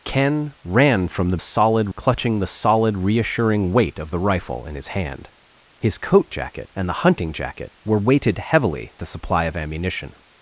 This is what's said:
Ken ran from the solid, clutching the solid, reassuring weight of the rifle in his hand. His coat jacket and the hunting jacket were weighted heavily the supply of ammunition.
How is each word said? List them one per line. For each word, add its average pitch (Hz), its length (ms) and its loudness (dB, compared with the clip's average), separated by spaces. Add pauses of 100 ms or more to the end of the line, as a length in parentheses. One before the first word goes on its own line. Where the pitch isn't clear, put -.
Ken 147 500 0 (100)
ran 104 440 2
from 90 220 0
the 90 100 2
solid, 110 560 2
clutching 113 440 0
the 95 80 0
solid, 110 500 2
reassuring 104 760 2
weight 98 280 2
of 78 120 -8
the 87 80 -2
rifle 87 460 -2
in 76 100 -10
his 71 120 -8
hand. 76 420 -6 (500)
His - 180 0
coat - 340 4
jacket - 460 -10
and 92 140 -4
the - 120 -4
hunting 95 300 2
jacket - 400 -8 (120)
were 107 160 2
weighted 113 380 2
heavily 95 600 -2
the 82 80 -8
supply 85 400 -2
of 80 100 -4
ammunition. 80 600 -6 (260)